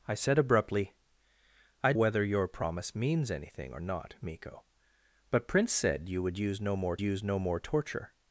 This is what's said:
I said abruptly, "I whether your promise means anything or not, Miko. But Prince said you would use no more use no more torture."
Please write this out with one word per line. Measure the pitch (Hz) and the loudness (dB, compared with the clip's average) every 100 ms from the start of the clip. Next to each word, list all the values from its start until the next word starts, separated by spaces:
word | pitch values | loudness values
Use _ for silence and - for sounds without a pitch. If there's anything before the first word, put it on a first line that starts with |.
| - | -4
I | |
said | 107 - 143 | -2 4 4
abruptly, | 131 113 - 101 98 _ _ _ _ _ _ _ _ _ | 6 4 4 -2 -2 _ _ _ _ _ _ _ _ _
"I | 131 | 0
whether | 113 110 107 | 4 4 4
your | 104 101 92 | 2 2 0
promise | - 82 85 - | -2 -4 -4 -6
means | 107 127 165 123 | -4 0 0 -2
anything | 78 73 - 65 | -4 -8 -12 -12
or | 64 | -8
not, | 90 90 - - | -6 -6 -8 -12
Miko. | 85 80 - - _ _ _ _ _ _ _ | -10 -10 -14 -18 _ _ _ _ _ _ _
But | 120 - | -2 2
Prince | 185 226 | 2 2
said | - 98 73 90 | 2 2 0 -2
you | 90 | -2
would | 90 90 | -2 0
use | 104 98 | -2 0
no | 101 | -2
more | 98 92 87 | 0 0 0
use | 101 98 | -2 -2
no | 104 98 | -2 0
more | 92 85 | 0 -2
torture." | - 151 147 - - _ _ | 0 -2 -2 -8 -10 _ _